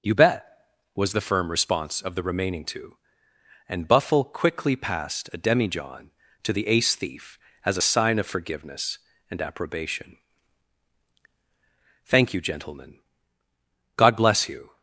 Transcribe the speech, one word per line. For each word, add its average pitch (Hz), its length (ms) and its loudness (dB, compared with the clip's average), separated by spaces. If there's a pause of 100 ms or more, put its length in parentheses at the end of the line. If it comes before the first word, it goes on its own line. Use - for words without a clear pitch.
"You 104 140 0
bet," - 520 4 (280)
was 98 180 0
the 107 80 0
firm 90 300 0
response 82 500 -2
of 92 140 -8
the 90 80 -4
remaining 90 420 -4
two, - 320 -14 (720)
and 87 180 -6
Buffle 139 380 4
quickly - 500 -2
passed 85 580 -8
a 87 40 -10
demijohn, 85 720 -2 (340)
to 107 100 -2
the 101 120 -2
ace 113 300 2
thief, - 420 -12 (260)
as 95 140 0
a 87 60 0
sign 113 360 2
of 104 100 -2
forgiveness 76 720 -8 (300)
and 80 120 -8
approbation. 78 760 -8 (1900)
"Thank 127 280 4
you, 92 80 -2
gentlemen 71 600 -10 (960)
God 117 180 8
bless 110 320 4
you - 240 -14 (120)